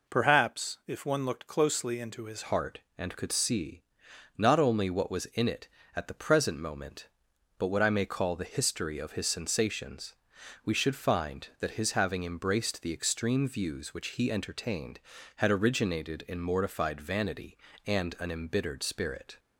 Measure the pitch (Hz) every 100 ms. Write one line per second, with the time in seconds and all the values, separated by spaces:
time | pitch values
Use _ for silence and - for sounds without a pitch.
0 | _ 131 120 147 117 - - - - 131
1 | 147 139 131 123 - - 151 - 123 120
2 | 117 113 110 110 - 92 73 - _ -
3 | 90 - - - - 113 78 - _ _
4 | - - - - 110 156 135 110 95 92
5 | 90 92 - - 117 - - _ - -
6 | - - - 156 139 76 80 71 69 -
7 | - _ _ _ _ _ 92 101 107 104
8 | 95 - 92 87 87 - - - 82 76
9 | 76 - - - 80 - 87 - 78 -
10 | - _ _ - - - - 110 139 139
11 | - 98 76 69 - _ 90 - 107 113
12 | 95 92 87 87 95 101 - - 85 78
13 | - - 117 131 139 - 87 67 - 85
14 | - - 123 107 - - - 92 62 -
15 | - - - - 107 101 110 127 101 82
16 | 78 78 - 90 87 92 98 - 78 76
17 | 73 98 101 - 85 _ - - - 101
18 | 87 - 87 82 82 104 87 67 - -
19 | 82 67 - - _